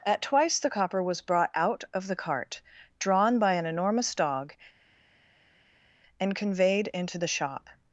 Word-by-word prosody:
At 205 Hz, 0 st, +1 dB
twice 305 Hz, +4 st, +4 dB
the 290 Hz, -, -1 dB
copper 190 Hz, -2 st, -1 dB
was 180 Hz, -1 st, -3 dB
brought 175 Hz, -2 st, +1 dB
out 165 Hz, -, 0 dB
of 190 Hz, 0 st, -4 dB
the 190 Hz, -, -3 dB
cart, -, -, -5 dB, 0.3 s
drawn 200 Hz, +5 st, +4 dB
by 200 Hz, -4 st, +4 dB
an 170 Hz, -2 st, -1 dB
enormous 200 Hz, +9 st, 0 dB
dog, 140 Hz, -1 st, -2 dB, 1.6 s
and 195 Hz, +1 st, -1 dB
conveyed 195 Hz, +1 st, +2 dB
into 180 Hz, -2 st, -6 dB
the 170 Hz, -, -2 dB
shop. 145 Hz, -4 st, -3 dB
190 Hz, 150 wpm, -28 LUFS, 175-205 Hz, 1.6 s, twice